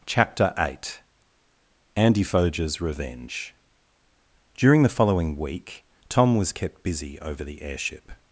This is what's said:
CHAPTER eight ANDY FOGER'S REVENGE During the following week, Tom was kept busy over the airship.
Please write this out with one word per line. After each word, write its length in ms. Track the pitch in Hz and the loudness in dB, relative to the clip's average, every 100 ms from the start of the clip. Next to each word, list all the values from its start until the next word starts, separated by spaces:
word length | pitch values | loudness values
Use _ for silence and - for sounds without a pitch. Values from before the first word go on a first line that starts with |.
| - | -2
CHAPTER 460 | - 110 - 95 - | 0 0 2 0 0
eight 460 | 78 67 - - _ _ _ _ _ _ _ _ _ | -4 -4 -14 -16 _ _ _ _ _ _ _ _ _
ANDY 280 | - 113 104 | 2 4 4
FOGER'S 600 | 95 92 87 76 80 76 | 2 2 2 0 -6 -4
REVENGE 720 | 82 73 67 62 60 - - _ _ _ _ _ _ _ _ _ _ - | -6 -6 -10 -10 -12 -12 -14 _ _ _ _ _ _ _ _ _ _ 2
During 280 | 127 151 | 6 6
the 60 | 131 | 4
following 460 | - 107 92 82 71 | 4 2 2 0 -4
week, 500 | 73 87 - - _ _ _ | -6 -8 -12 -20 _ _ _
Tom 300 | - 123 113 | 2 4 4
was 160 | 92 | 0
kept 300 | - 90 _ | -4 -8 _
busy 360 | 92 78 76 73 | -8 -6 -8 -10
over 240 | 78 73 | -10 -8
the 180 | 73 76 | -10 -10
airship. 500 | 73 69 - 76 - - _ | -12 -8 -10 -10 -18 -20 _